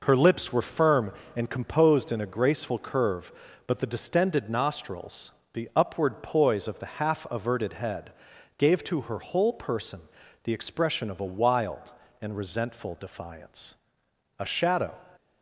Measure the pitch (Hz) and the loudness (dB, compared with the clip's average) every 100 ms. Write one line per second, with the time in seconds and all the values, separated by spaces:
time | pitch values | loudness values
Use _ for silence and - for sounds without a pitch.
0 | - 131 165 180 - 123 - - 160 139 | 4 6 6 4 0 -2 -2 2 4 6
1 | 104 - - - 117 131 120 156 160 147 | 2 -8 -10 -6 -4 -4 -2 6 6 6
2 | - 113 101 107 127 156 - 120 - 135 | 2 -4 -4 2 2 2 -4 -6 -2 0
3 | 113 90 - - - - - - 117 117 | 2 0 -8 -20 -20 -20 -4 -2 -2 -4
4 | - 170 190 151 104 117 139 - - 90 | 0 2 2 0 -2 -2 -2 -4 -10 -10
5 | - - - _ _ 120 117 156 170 - | -10 -14 -16 _ _ -10 0 2 2 2
6 | 147 110 - 156 139 107 110 - - - | 0 0 -2 4 4 4 -2 -8 -12 -4
7 | 156 156 - 120 107 123 104 - 117 92 | -2 -2 -4 -4 -2 -2 -2 -4 -6 -6
8 | - - - - - - 147 175 - 160 | -10 -20 -20 -20 -20 2 2 2 0 -4
9 | 120 107 - 180 220 240 - 113 - 92 | -4 -8 -4 0 0 0 -4 -4 -4 -14
10 | - _ - _ - 110 - - 160 - | -18 _ -20 _ -4 -4 -4 -2 0 0
11 | 107 95 95 95 120 123 101 69 - - | -6 -4 -6 2 4 4 0 -6 -14 -20
12 | _ _ 107 104 95 117 120 - 101 85 | _ _ -8 -6 -4 -4 -4 -6 -10 -10
13 | 92 - 87 82 - - - - _ _ | -12 -12 -14 -14 -18 -18 -18 -20 _ _
14 | _ _ _ _ 101 - 170 180 92 - | _ _ _ _ -6 0 2 2 -2 -6
15 | - - _ _ | -20 -20 _ _